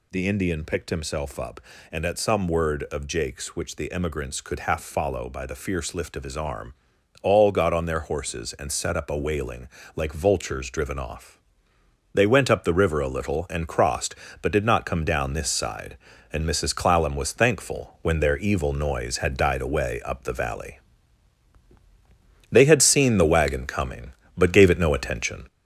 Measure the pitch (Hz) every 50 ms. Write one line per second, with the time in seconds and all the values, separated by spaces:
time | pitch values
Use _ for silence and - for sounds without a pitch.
0 | _ _ 90 95 90 98 104 101 92 87 82 76 78 - - 92 - - 95 82
1 | 78 - 85 78 69 67 - - 62 58 - - _ - - - - - - 82
2 | 80 85 85 - - 120 110 101 95 85 82 82 80 78 76 73 - - 82 73
3 | 71 71 - 82 76 65 - - - - - 87 78 - - - - - - 90
4 | 87 82 80 78 71 64 - - - - 85 - - - 82 - - - - 95
5 | 78 69 65 60 58 62 64 65 65 67 69 - - - 95 87 80 - - 90
6 | 80 - - 78 65 69 67 76 78 76 62 53 55 60 - _ _ _ _ _
7 | _ _ _ - - 95 98 107 107 104 95 95 82 85 82 82 85 85 80 80
8 | 76 - 80 71 69 - - 62 57 - - - 73 71 - - - 95 87 80
9 | 80 - 73 73 71 78 78 71 64 64 60 60 64 - - - - - _ -
10 | 80 76 - 78 78 101 101 82 - - - 65 67 - - 80 73 67 69 67
11 | 65 57 - - - - _ _ _ _ _ _ _ _ _ _ _ _ _ _
12 | _ _ - 101 101 104 123 139 135 - 113 95 - 90 82 90 101 87 76 73
13 | 69 65 65 64 65 - 71 80 90 - 87 85 80 76 - - 107 78 60 -
14 | - - - - - - - - - 87 - 104 104 117 110 87 - - - 85
15 | 78 80 80 73 69 67 69 78 73 - - - - 57 53 52 50 - - -
16 | _ - - - _ _ - 78 80 80 78 - - 73 - - - 92 87 82
17 | 80 73 71 71 65 - - - 113 123 104 - - - 65 - - - - _
18 | _ 82 82 80 76 73 73 71 98 101 104 92 73 71 71 71 73 73 67 60
19 | 60 60 - - - 76 67 - 80 71 65 65 62 62 71 78 65 60 58 53
20 | - - 65 - - 64 64 64 62 58 53 50 - - - _ _ _ _ _
21 | _ _ _ _ _ _ _ _ _ _ _ _ _ _ - _ _ _ _ _
22 | _ _ _ _ _ _ _ _ _ _ - 117 135 147 160 135 - - - 147
23 | 139 123 113 95 85 78 82 82 76 69 65 65 64 - - - 69 65 - 58
24 | 58 62 - _ _ _ _ - 92 90 90 104 98 87 85 80 87 78 71 65
25 | - - 67 58 - - - - - _ _ _ _